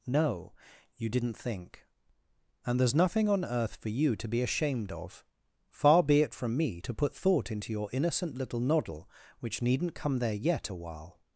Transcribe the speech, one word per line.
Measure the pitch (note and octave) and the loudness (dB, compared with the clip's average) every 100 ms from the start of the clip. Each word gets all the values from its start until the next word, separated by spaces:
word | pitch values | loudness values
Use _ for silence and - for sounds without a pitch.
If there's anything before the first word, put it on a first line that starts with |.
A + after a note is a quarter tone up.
| - | 2
"No, | C#3+ D#3 F#2 F2+ - - - _ | 2 2 0 -8 -18 -20 -20 _
you | _ A2+ | _ -2
didn't | B2 A#2+ | 0 0
think. | A2 B2 F#2+ F2 - _ _ _ _ _ _ _ _ | -4 -6 -6 -8 -18 _ _ _ _ _ _ _ _
And | - B2 | -2 2
there's | B2+ | 2
nothing | C#3+ F#3 A3 G#3+ | 4 2 2 2
on | G3+ | 0
earth | B2+ A#2+ A2+ - | 0 -2 -2 -4
for | A2 | -6
you | A2+ D3+ | 0 0
to | G#2+ A2 | 0 -2
be | A#2 | -2
ashamed | B2 - D3+ B2+ G2 | -2 -2 -2 -2 -4
of. | E2 F2 - _ _ _ _ _ | -8 -10 -14 _ _ _ _ _
Far | - D3 E3+ | 2 6 6
be | D3 D3 | 6 4
it | D3 | 4
from | - A#2 B2 | 0 -2 0
me | D3+ E2+ | 0 -2
to | - | -6
put | A2+ D3 | -2 -2
thought | - F#3+ E3+ G#2 | 0 2 2 0
into | G#2+ A2 | -6 -4
your | G#2+ G#2 | -4 -2
innocent | B2+ E3 - E3+ B2+ | -2 -2 -2 -6 -6
little | B2+ A#2+ | -4 -2
noddle | B2 D#3+ - D#2 - - - _ | 2 0 0 -10 -12 -20 -20 _
which | A#2 - | -8 -2
needn't | A#2+ C3 F3 | 0 2 0
come | - D3 C3 | -4 -2 0
there | A#2+ | -2
yet | G#2+ C3+ D3+ - | 0 -2 -2 -4
a | |
while. | F2+ E2+ D#2+ D#2+ _ _ | -8 -8 -10 -14 _ _